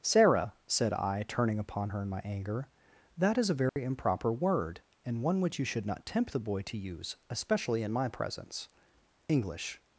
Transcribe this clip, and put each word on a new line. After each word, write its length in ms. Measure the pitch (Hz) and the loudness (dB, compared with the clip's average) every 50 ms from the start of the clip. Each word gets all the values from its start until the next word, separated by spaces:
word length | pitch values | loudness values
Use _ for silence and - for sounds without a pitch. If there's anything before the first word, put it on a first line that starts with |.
"Sarah," 520 | - - - 220 226 185 123 90 82 113 - _ _ | -2 6 6 8 8 8 8 6 2 -2 -6 _ _
said 280 | - - - 127 107 - | -4 0 2 2 2 2
I, 320 | - - 98 98 101 110 | 0 0 0 0 -2 -4
turning 320 | - - - 120 113 107 104 | -2 0 2 2 2 2 0
upon 320 | 104 - - 104 101 95 | -2 -4 -2 -2 -2 -2
her 100 | 98 101 | -2 -4
in 80 | 101 98 | -4 -2
my 120 | 95 95 - | -4 -4 -4
anger, 460 | 101 101 101 98 104 107 123 139 - _ _ _ _ _ - _ _ _ | -4 -6 -4 -4 -4 -4 -4 -6 -10 _ _ _ _ _ -20 _ _ _
"that 220 | - 180 202 220 | 0 0 2 2
is 140 | 254 233 196 | 2 2 0
a 120 | 160 131 131 | 2 2 2
very 200 | 131 _ 143 123 | 0 _ -2 -4
improper 500 | 127 135 - - 107 92 - - 117 117 | -4 -4 0 2 2 2 4 2 0 0
word, 480 | 123 170 190 190 135 85 82 85 - _ _ _ _ _ | 2 2 2 2 2 0 -2 -6 -10 _ _ _ _ _
and 160 | 127 117 117 | -4 -4 0
one 200 | 120 160 185 190 | 0 2 2 2
which 180 | 185 170 - - | 2 0 0 -2
you 60 | 139 | -4
should 200 | - - 117 98 | -2 -2 -4 -2
not 220 | 101 98 - - | -2 -4 -4 -6
tempt 260 | - - 233 247 - | -4 -2 -2 -2 0
the 80 | - 123 | -2 -4
boy 220 | 107 107 101 98 | -2 -2 -2 -2
to 160 | 98 - - 107 | -4 -6 -6 -6
use, 400 | 95 95 87 80 92 - - _ _ _ | -6 -6 -8 -8 -10 -12 -12 _ _ _
especially 520 | 117 - - - 214 208 - - 117 113 | -8 -8 -2 0 0 0 2 0 0 0
in 100 | 110 104 | 0 0
my 160 | 110 123 131 120 | 0 0 -2 -2
presence." 600 | - - 52 - - - - - - - - - _ _ _ _ _ _ _ _ _ _ _ - | -2 -4 -6 -6 -6 -10 -14 -12 -12 -14 -14 -14 _ _ _ _ _ _ _ _ _ _ _ 2
"English 540 | 156 135 104 92 76 - - - - - _ _ _ | 2 2 2 0 -6 -6 -8 -10 -10 -12 _ _ _